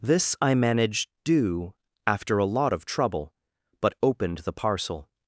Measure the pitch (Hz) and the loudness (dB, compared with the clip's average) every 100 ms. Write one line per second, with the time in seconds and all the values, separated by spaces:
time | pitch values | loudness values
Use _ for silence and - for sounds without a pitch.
0 | 113 175 - - 139 131 120 117 113 104 | 4 2 2 0 2 4 2 2 0 -2
1 | - _ - 160 104 87 87 - _ _ | -8 _ 0 0 2 -2 -8 -14 _ _
2 | - 101 - 104 98 113 143 90 - - | -2 -2 0 0 2 0 0 -2 -4 -2
3 | 123 87 76 _ _ _ _ _ 104 - | -2 -2 -8 _ _ _ _ _ -2 2
4 | 131 127 90 85 87 - 110 95 - 80 | 0 0 -4 -4 -8 -4 -4 -2 -6 -10
5 | - _ | -12 _